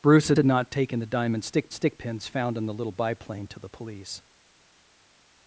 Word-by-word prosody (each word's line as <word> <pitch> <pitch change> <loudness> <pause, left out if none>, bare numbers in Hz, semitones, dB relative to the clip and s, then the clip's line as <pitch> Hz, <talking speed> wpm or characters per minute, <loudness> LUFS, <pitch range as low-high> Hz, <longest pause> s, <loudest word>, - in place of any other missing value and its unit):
Bruce 150 +1 +8
had 145 +1 +6
had 150 -3 +6
not 125 -2 +3
taken 130 -3 -1
the 115 - -4
diamond 115 -2 -1
stick - - -1
stick - - -1
pins 115 -2 -7
found 120 -3 -2
in 110 - -3
the 110 - -4
little 115 0 -5
biplane 110 -3 -5
to - - -16
the 95 - -14
police. 105 -3 -12
115 Hz, 200 wpm, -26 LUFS, 110-130 Hz, -, Bruce